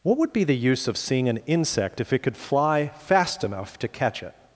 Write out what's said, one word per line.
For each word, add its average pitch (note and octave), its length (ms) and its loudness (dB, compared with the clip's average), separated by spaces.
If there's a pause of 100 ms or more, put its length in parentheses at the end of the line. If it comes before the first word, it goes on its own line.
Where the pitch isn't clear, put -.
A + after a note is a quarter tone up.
What G#3+ 140 4
would D#4+ 160 0
be G#3+ 100 2
the D3 120 4
use B2 320 2
of A#2 100 -2
seeing B2+ 320 0
an A2+ 160 0
insect C#3+ 560 -2
if A2+ 100 -4
it C3 120 0
could B2 120 -2
fly D3 520 0 (100)
fast - 460 0
enough G2 360 -8
to A#2+ 80 -4
catch - 360 -4
it? F2+ 100 -14 (220)